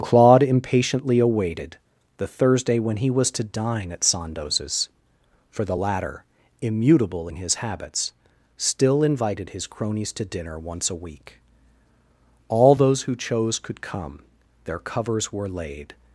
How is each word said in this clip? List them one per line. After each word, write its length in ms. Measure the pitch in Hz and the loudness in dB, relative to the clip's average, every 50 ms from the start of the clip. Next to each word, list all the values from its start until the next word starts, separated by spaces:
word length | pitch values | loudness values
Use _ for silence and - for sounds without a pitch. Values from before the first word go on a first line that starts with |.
Claude 400 | 110 - 120 120 117 120 127 127 | 2 6 8 10 10 12 10 10
impatiently 760 | 143 131 127 127 - - - 127 127 - - 127 - 135 120 120 | 8 4 2 0 0 2 0 0 2 2 -2 -2 0 2 2 4
awaited 580 | 120 120 113 107 95 85 82 76 71 78 - _ _ _ _ _ _ _ _ | 4 2 2 0 -2 -4 -4 -8 -12 -12 -14 _ _ _ _ _ _ _ _
the 80 | - 98 | -8 -8
Thursday 540 | - - - 135 131 127 123 127 - 117 117 | -8 -2 2 4 4 4 2 2 0 0 0
when 180 | 110 113 107 | 0 -2 -4
he 140 | 95 123 135 | -2 -2 0
was 180 | 127 135 127 - | 0 0 0 -2
to 140 | - - 117 | -2 -4 -8
dine 480 | 107 - 110 110 117 117 107 95 87 | -6 -6 -6 -4 -4 -4 -4 -6 -8
at 120 | 87 - - | -6 -2 -2
Sandoz's, 840 | - - 90 82 80 80 80 76 73 - - 73 67 - - - - _ _ _ _ _ _ _ _ _ _ _ _ | -2 -2 -2 -6 -8 -10 -10 -6 -4 -4 -4 -4 -6 -6 -6 -6 -6 _ _ _ _ _ _ _ _ _ _ _ _
for 120 | _ - 107 | _ -6 -4
the 120 | 92 92 | -4 -2
latter, 500 | 90 98 101 101 92 87 71 - - _ _ _ _ _ _ _ _ | -2 -2 -2 -2 -4 -6 -8 -12 -14 _ _ _ _ _ _ _ _
immutable 680 | - 113 107 110 113 139 165 143 113 85 90 85 82 | -6 -4 -4 0 4 4 4 4 4 0 -4 -8 -8
in 120 | 87 78 | -8 -10
his 180 | 87 92 85 - | -10 -6 -6 -6
habits, 580 | - - 113 95 73 71 78 - - - - _ _ _ _ _ _ _ _ _ _ | -4 -4 -8 -8 -10 -12 -10 -8 -8 -8 -8 _ _ _ _ _ _ _ _ _ _
still 440 | - - - - 139 131 135 147 | -6 -6 0 2 2 2 4 2
invited 480 | 151 151 147 123 117 104 101 95 92 - | 2 0 0 0 -2 -4 -4 -6 -10 -12
his 160 | - 95 - | -10 -12 -12
cronies 460 | - - - 113 107 107 107 107 - | -12 -10 -8 -6 -4 -4 -4 -6 -6
to 120 | - - 110 | -6 -8 -8
dinner 340 | 92 - 92 82 82 80 80 | -8 -6 -10 -8 -10 -12 -12
once 320 | 80 85 85 85 - - | -10 -10 -8 -8 -6 -6
a 40 | 95 | -8
week. 440 | 82 87 85 76 69 _ - - _ _ _ _ _ _ _ _ _ _ _ _ _ _ _ _ _ _ _ _ _ _ _ | -8 -10 -14 -16 -18 _ -20 -20 _ _ _ _ _ _ _ _ _ _ _ _ _ _ _ _ _ _ _ _ _ _ _
All 260 | 113 113 123 139 143 | 2 6 8 8 8
those 300 | 131 139 135 135 131 - | 6 4 2 2 0 -2
who 120 | - 127 | -6 -6
chose 420 | 117 - - 123 113 113 113 110 | -6 -4 -4 -2 -2 -2 -2 -4
could 220 | - - - 113 - | -6 -8 -12 -12 -12
come, 400 | - - - 101 82 71 - - _ _ _ _ _ _ _ _ _ | -12 -10 -10 -10 -10 -10 -14 -16 _ _ _ _ _ _ _ _ _
their 140 | - 82 85 | -10 -10 -8
covers 520 | _ - - 127 110 117 113 110 107 - | _ -6 -6 -6 -4 -2 -4 -4 -4 -6
were 160 | - 101 101 | -8 -8 -8
laid. 480 | 98 92 87 82 76 71 73 71 - - _ _ _ | -6 -8 -8 -10 -10 -12 -14 -16 -18 -20 _ _ _